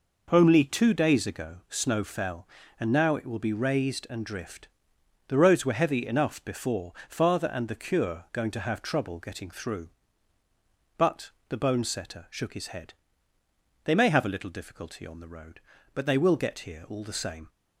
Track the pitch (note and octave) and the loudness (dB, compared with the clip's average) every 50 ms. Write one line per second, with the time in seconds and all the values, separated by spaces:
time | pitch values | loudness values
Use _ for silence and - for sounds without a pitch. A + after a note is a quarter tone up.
0 | _ _ _ _ _ - E3+ F3 F3 E3 E3 D#3+ C#3 - - - A#3 A#3 G3 D#3 | _ _ _ _ _ 4 6 8 8 10 8 8 6 4 2 4 4 4 4 4
1 | D#3+ D#3+ D3 A2+ - G#2+ - - D#2+ D#2+ F2 F2 _ _ - - - C3 A2+ G#2+ | 4 4 4 4 2 -4 -6 -8 -10 -10 -12 -18 _ _ -6 -4 0 0 0 0
2 | G2 - - - G2 F#2 F2 E2 - _ - - - - _ _ A#2 A2+ B2 D3 | -2 -4 -4 -4 -4 -4 -6 -8 -14 _ -20 -20 -20 -20 _ _ 0 2 2 4
3 | D#3+ D#3+ D3+ C3 - C3 A#2 A2 A2+ A2 G#2+ G#2 B2 C3+ C3+ C#3 C3+ C3+ B2 - | 4 2 0 -2 -4 -6 -6 -4 -2 -2 -2 0 0 0 0 0 0 -2 -4 -6
4 | - - C3 A#2 G#2+ G#2 G#2+ F#2 E2 - - - - _ _ _ _ _ _ _ | -10 -10 -8 -8 -8 -6 -8 -8 -8 -10 -16 -20 -20 _ _ _ _ _ _ _
5 | _ _ _ _ _ - C3+ C3+ E3 F#3+ F3+ - - C3 A2+ G#2+ E3 D#3 C#3+ B2 | _ _ _ _ _ -2 2 6 6 6 6 4 2 -2 0 0 0 0 0 -2
6 | A#2+ - A#2 D3 D3+ A#2 - - _ - - - - C3 A#2 G2 F2 F2 - - | -2 0 0 0 0 0 -2 -8 _ -10 -10 -6 -4 -2 -2 -2 -4 -8 -16 -20
7 | - _ - - D#3+ F3 F3+ E3+ E3 - - B2 A#2 A2 A2 - - - F#3 F3 | -20 _ 0 2 2 4 4 2 -2 -4 -4 -4 -4 -4 -6 -10 -6 -2 0 0
8 | A#2+ F2+ E2 E2+ - _ - A#2+ A2+ A2 - A2+ F#2+ A#2+ G#2 - - - - D3+ | 0 0 -2 -8 -12 _ -6 -4 -4 -4 -4 -4 -4 -4 -6 -6 -6 -4 -2 -2
9 | G#2+ - F2 E2 - - F#2 - G2+ F2+ - - - B2+ G#2+ F2+ E2 - _ _ | -2 -4 -10 -10 -10 -12 -12 -12 -12 -14 -14 -10 -6 -6 -6 -6 -8 -14 _ _
10 | _ _ _ _ _ _ _ _ _ _ _ _ _ _ _ _ _ _ _ - | _ _ _ _ _ _ _ _ _ _ _ _ _ _ _ _ _ _ _ 2
11 | E3 E3 - - - - _ _ _ _ C3+ A2+ C#3+ C3+ B2+ B2 A2+ - - G2+ | 2 2 2 -4 -18 -20 _ _ _ _ -4 0 0 2 2 2 0 -2 -4 -6
12 | E2+ - - F2 D#2+ _ - - A#2 G#2 - G2+ - - - F2 E2 - - _ | -8 -12 -16 -18 -18 _ -8 -8 -8 -8 -8 -12 -12 -10 -12 -14 -14 -16 -20 _
13 | _ _ _ _ _ _ _ _ _ _ _ _ _ _ _ _ _ - D#3 G3 | _ _ _ _ _ _ _ _ _ _ _ _ _ _ _ _ _ 2 4 4
14 | B3 A3+ D#3 C3+ - G#2 F#2+ F#2+ - G2 F2 F#2+ E2+ - - - F2 E2 - - | 4 6 4 4 2 2 -4 -4 -8 -8 -10 -10 -14 -14 -14 -14 -14 -14 -12 -14
15 | F#2+ F2+ E2 E2+ E2+ E2 E2+ D#2+ D#2 D#2+ - - _ _ - _ _ _ _ C#3 | -14 -14 -12 -14 -16 -16 -16 -16 -18 -18 -20 -20 _ _ -20 _ _ _ _ -6
16 | C#3 C#3+ C3+ C3+ D#3+ F#3 E3 - - A#2 - - - G2 D#2+ D#2 E2+ - G#2 G#2 | -2 0 2 4 4 4 4 2 0 -6 -6 -8 -14 -14 -14 -14 -12 -12 -10 -10
17 | G#2+ G#2+ G#2 - - G2 D#2+ D#2+ D#2+ D#2+ _ _ _ _ _ _ | -10 -8 -8 -6 -6 -6 -8 -10 -16 -18 _ _ _ _ _ _